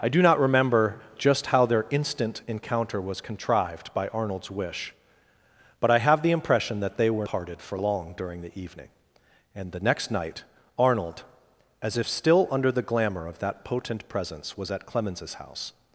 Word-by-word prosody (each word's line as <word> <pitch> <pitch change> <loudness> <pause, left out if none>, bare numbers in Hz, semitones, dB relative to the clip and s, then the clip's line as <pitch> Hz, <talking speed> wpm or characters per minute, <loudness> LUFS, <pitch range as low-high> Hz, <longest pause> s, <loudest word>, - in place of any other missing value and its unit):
I 115 - +3
do 170 +7 +5
not 165 -3 +8
remember 130 -5 +4 0.2
just 140 +4 +3
how 125 -3 +6
their 115 -2 +2
instant 140 -6 -1
encounter 115 -1 -3
was 95 0 -6
contrived - - -2
by - - -2
Arnold's 105 -5 -5
wish, 95 -3 -6 0.8
but 115 - +3
I 120 - +8
have 150 +6 +5
the 170 - +4
impression 160 -9 +2
that 100 0 -4
they 115 -1 +3
were 110 -2 -1
parted 90 -3 -6
for 100 - -8
long 95 -4 -2
during 90 -1 -8
the 85 +3 -13
evening, 90 -3 -13 0.7
and 95 -3 -9
the 90 - -9
next 120 +2 +1
night 85 -7 -5 0.3
Arnold, 110 -10 +2 0.6
as 110 +2 -2
if 115 - -1
still 160 +11 +5
under 135 -1 +2
the 125 - 0
glamour 110 -8 -1
of 85 0 -12
that 100 0 -4
potent 120 -4 -5
presence, - - -6
was - - -7
at - - -6
Clemens's 100 -7 -4
house. - - -10
110 Hz, 175 wpm, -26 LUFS, 95-125 Hz, 0.8 s, not